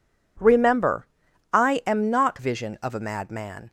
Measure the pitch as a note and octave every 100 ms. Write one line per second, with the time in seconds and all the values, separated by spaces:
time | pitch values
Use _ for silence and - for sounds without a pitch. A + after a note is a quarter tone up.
0 | _ _ _ - G#3 A#3+ A#3 B3 D#3+ C#2
1 | - _ _ _ _ G#3 B3+ C#4 - G#3+
2 | G#3+ A#3+ C4+ - B2+ A#2 A2 G#2 B2+ A2
3 | G#2+ G#2+ G2 A2 G#2 F#2+ A2+